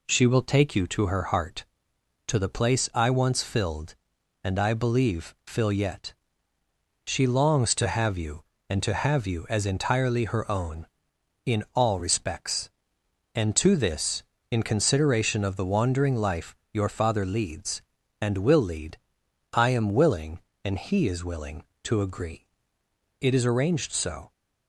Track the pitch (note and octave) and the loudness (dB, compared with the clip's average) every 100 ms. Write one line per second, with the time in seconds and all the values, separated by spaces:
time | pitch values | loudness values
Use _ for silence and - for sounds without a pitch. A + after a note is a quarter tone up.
0 | - - B2 C3 - C#3 D3 G#2 E2+ - | -2 4 4 4 2 2 2 2 0 0
1 | G2 F#2+ - F#2 D#2+ - - _ _ _ | 0 0 0 -2 -2 -10 -16 _ _ _
2 | _ _ - A2 F#2 - A#2+ B2+ - A#2+ | _ _ -4 -2 -2 0 0 2 0 0
3 | A#2 B2+ B2+ B2+ - A#2+ F2+ D#2 E2 - | 2 2 0 -2 -2 -2 -2 -4 -12 -18
4 | _ _ _ _ F#2 F#2+ G#2 A2+ A#2+ A#2+ | _ _ _ _ -4 0 0 0 0 2
5 | B2+ E2 - _ - - G#2+ G2+ G2+ D#2 | 2 -2 -8 _ -8 -2 0 0 -2 -6
6 | - _ _ _ _ _ _ _ _ _ | -18 _ _ _ _ _ _ _ _ _
7 | - - C3 B2 D3+ D3+ A2+ - G2 A2 | -6 0 2 4 4 4 2 0 0 0
8 | A2+ F#2 D#2 D#2 _ _ _ G2 - G2 | -2 -2 -6 -10 _ _ _ -2 -2 -2
9 | C3+ D3 G2+ E2+ D#2+ A2 G2+ F#2+ - B2+ | 0 0 -2 -6 -4 -2 -2 -2 0 0
10 | B2+ A#2+ A2 A2+ - G2 E2+ D#2 E2 _ | 2 0 -2 -4 -2 -4 -4 -10 -14 _
11 | _ _ _ _ - A2 - B2+ A#2+ F#2+ | _ _ _ _ -4 -4 -2 0 0 0
12 | E2+ - - F2 - - - _ _ _ | -2 -2 -2 -8 -6 -6 -8 _ _ _
13 | _ _ _ - G#2+ - F#3 F#3+ G2+ D#2 | _ _ _ -2 0 4 4 4 2 -2
14 | - - _ _ _ A#2 - G#2+ - C#3 | -4 -6 _ _ _ -2 0 0 2 2
15 | D3+ A2+ G#2+ A2 G2 F#2+ F#2 G#2 B2 C3 | 4 2 0 0 -2 -2 0 2 2 2
16 | C#3 B2 G#2 E2+ - - _ A2 G2+ - | 2 2 0 -2 -8 -20 _ -2 -2 2
17 | A2+ G#2+ F#2+ A2 F#2 D#2+ - - _ _ | 0 2 0 -2 -4 -6 -10 -10 _ _
18 | _ _ G#2+ G2 G#2 D#3+ G2 D#2+ D#2 - | _ _ -2 0 4 4 2 -6 -10 -16
19 | _ _ _ _ _ - B2 B2+ G#2+ G#2+ | _ _ _ _ _ 2 2 2 2 4
20 | D#3+ F2+ D#2 D#2+ _ _ G2 G2 - G3+ | 4 2 -6 -14 _ _ -6 -6 0 0
21 | A#2+ E2+ E2+ E2 D2 D#2 - _ - A2 | 0 -2 -6 -8 -8 -12 -16 _ -2 0
22 | G2 F#2 E2+ D2+ _ _ _ _ _ _ | 0 -4 -10 -10 _ _ _ _ _ _
23 | _ _ C3+ C3 A#2+ A#2+ D3+ E3 - - | _ _ 2 2 2 2 2 0 -2 -4
24 | F2 C2+ - _ _ _ | -4 -6 -14 _ _ _